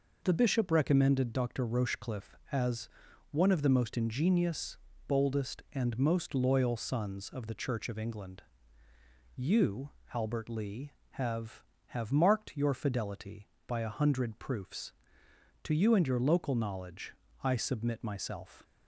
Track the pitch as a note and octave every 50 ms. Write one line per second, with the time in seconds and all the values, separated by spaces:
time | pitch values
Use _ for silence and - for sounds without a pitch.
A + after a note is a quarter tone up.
0 | _ _ _ _ _ F#3+ F3 E3+ B3 - - A#3 G#3 - E3 D#3+ C#3+ - C#3+ C#3
1 | C3+ C#3 C#3 B2+ B2+ A#2+ A2 C3 B2 A#2+ - - B2 A2+ A#2 B2 B2+ - - -
2 | - - G#2+ G2+ - - - - - - - C3+ B2 B2 A#2+ A2+ - - - -
3 | - - - - _ _ - C#3+ F3+ G3 F#3+ D#3 C#3+ C#3+ C3 B2+ A#2+ - - A#2+
4 | A2+ A2+ A2 B2+ D#3+ F#3 F#3 F3 F3 E3+ D#3+ - - - - - - - - -
5 | - - C#3+ C#3 C#3 C#3 C3 C#3+ C3+ - - - - _ - C3+ B2 A#2+ A2+ A2+
6 | C3+ D3+ F3 F3+ - - - C3 B2 B2+ C3+ C3+ B2+ A#2+ A#2+ - - - C3+ A#2
7 | G#2+ G2+ G2 G2 - - - C3 A2+ A2 A2 - - - A#2+ A2 - - G#2 G#2+
8 | A2 A#2 A2 G#2+ G2 F#2 F#2 - - _ _ _ - - - - - - - -
9 | - - - - _ - - B2 B2 C#3+ G3 A#3 F#3 G#2+ G2 A#2 C#3 D3 - -
10 | - - - A#2+ A2 A2 A#2 A#2 G#2+ - A#2 A2+ G#2+ G2+ G2+ A#2+ C#3+ C#3+ _ _
11 | _ _ - - C3 A#2+ A2+ A#2 A2+ A2 - - _ _ _ _ _ _ - B2
12 | A2+ G#2 C3 D3 E3 F#3+ G#3+ G#3+ _ - - D3 C#3+ C#3+ C3 - - C#3 A#2+ B2+
13 | G#2+ G2+ G2+ - - G2+ F#2+ G2 G2+ _ _ _ _ - A#2+ A#2 A2+ A2 G#2+ -
14 | C#3+ D3 C#3 C3 B2 A#2 A2 _ - - C3 G#2 F#2 _ - - - - _ _
15 | _ _ _ _ _ _ - _ _ _ _ _ _ - D#3 D3+ F#3+ A#3 A3+ G3+
16 | E3 C3 B2+ B2 B2 C#3+ E3 F3 - - C3 A#2 A2 G#2 G2 F#2+ F#2 F2+ F2 -
17 | - - - _ _ _ - _ - C3+ B2+ A#2+ - - B2+ A2 A2 A#2 A#2 -
18 | - G#2+ G2+ G2+ - - G2+ F2 F#2+ - - - - _ _ _ _